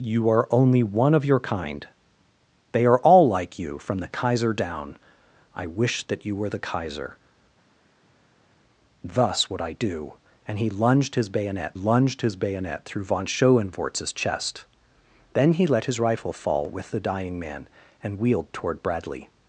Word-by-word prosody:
You 115 -1 +1
are 115 +1 +4
only 125 +1 +5
one 120 +7 +3
of 155 -3 +4
your 140 -2 +4
kind 85 - -6 0.9
they 120 0 +2
are 120 +1 +7
all 180 0 +10
like 90 -4 -3
you 75 -6 -7
from 95 +6 -5
the 90 - -7
Kaiser 120 -2 0
down. 80 -8 -6 0.6
I 90 - -7
wish 115 +9 -2
that - - -6
you 105 -1 -4
were 105 +1 -4
the - - -7
Kaiser. - - -7 1.9
Thus - - +1
would - - -6
I - - -5
do!" 75 -2 -6 0.3
And 105 - -5
he 115 -1 0
lunged 125 +7 +2
his 120 -5 0
bayonet 100 -1 -5
lunged 120 +7 +1
his 115 -5 -1
bayonet 95 -2 -5
through 105 - -7
von 95 0 -2
Schoenvorts' 120 -5 +1
chest. - - -3 0.7
Then 155 +6 +4
he 185 +2 +3
let 135 -7 +1
his 130 -4 -3
rifle 115 -1 -1
fall - - -3
with - - -11
the - - -4
dying 95 -2 -4
man 80 -4 -10 0.3
and 100 -1 -7
wheeled 115 -8 0
toward - - -6
Bradley. - - -6
110 Hz, 165 wpm, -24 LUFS, 95-125 Hz, 1.9 s, all